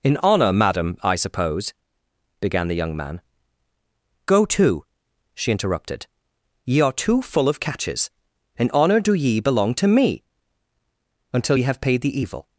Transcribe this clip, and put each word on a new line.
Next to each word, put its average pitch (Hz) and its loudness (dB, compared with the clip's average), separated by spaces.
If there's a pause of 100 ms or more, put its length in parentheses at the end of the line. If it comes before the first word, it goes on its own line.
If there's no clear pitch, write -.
"In 143 2
honour, 180 4
madam, 87 2
I 92 2
suppose" 87 -4 (680)
began 90 -2
the 85 -2
young 82 -4
man. 76 -10 (1040)
"Go 202 4
to!" 120 2 (500)
she - -4
interrupted; 92 -4 (580)
"ye 135 0
are 139 2
too 233 0
full 143 0
of 147 -2
catches. - -6 (480)
In 117 0
honour 170 2
do 214 2
ye 135 2
belong 113 0
to 202 0
me, 208 2 (1080)
until 127 0
ye 131 2
have 131 -2
paid 127 0
the 139 -4
evil?" 110 -8 (120)